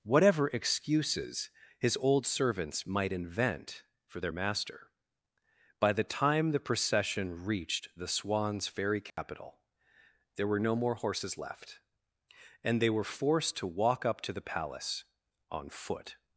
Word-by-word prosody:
Whatever 150 - +7
excuses 145 - 0 0.3
his 120 - +2
old 135 -1 +4
servants 95 - 0
might 95 +1 0
invent 85 -2 -2 0.2
for - - -11
their 90 -2 -2
master, 95 +5 -3 0.9
by 105 0 +6
the 110 +1 +1
time 155 +3 +3
the 145 - +2
procession 100 -6 0
reached 100 -5 -2
the 90 +1 -8
Swan's 105 0 0
fairy 105 +1 -1
capital - - -11 0.8
there 100 - 0
were 105 0 +2
no 115 +1 +2
more 120 0 +1
horses 110 - -3
left, - - -11 0.8
and 115 +1 +2
they 115 0 +5
were 110 -1 +1
forced 160 +9 +1
to - - -3
walk 115 +8 +1
up 110 -3 0
to - - -4
the - - -8
palace - - -4 0.5
on - - -7
foot. - - -8
110 Hz, 140 wpm, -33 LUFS, 95-130 Hz, 0.9 s, Whatever